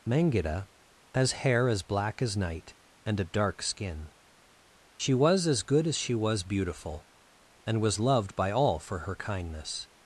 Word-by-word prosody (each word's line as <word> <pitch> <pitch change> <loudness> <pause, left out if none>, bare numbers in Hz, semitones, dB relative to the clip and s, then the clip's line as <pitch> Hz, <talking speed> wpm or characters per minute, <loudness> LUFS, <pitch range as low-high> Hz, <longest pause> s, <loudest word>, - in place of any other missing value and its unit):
Mangita 100 - +1 0.5
has 130 0 +4
hair 125 -2 +3
as 105 -7 +1
black 100 +5 -3
as 120 -6 0
night 85 -6 -5 0.3
and 105 -2 -1
a - - +1
dark 100 +1 -1
skin. 80 -7 -4 0.9
She 135 - +1
was 165 +8 +5
as 145 -9 +3
good 145 - +3
as 155 -5 +1
she 120 - 0
was 110 -3 0
beautiful, 95 -2 -5 0.6
and 110 -1 +1
was 110 -1 +2
loved 115 -4 +2
by 95 0 0
all - - +3
for - - -7
her - - -7
kindness. 85 -6 -7
105 Hz, 160 wpm, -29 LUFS, 95-130 Hz, 0.9 s, was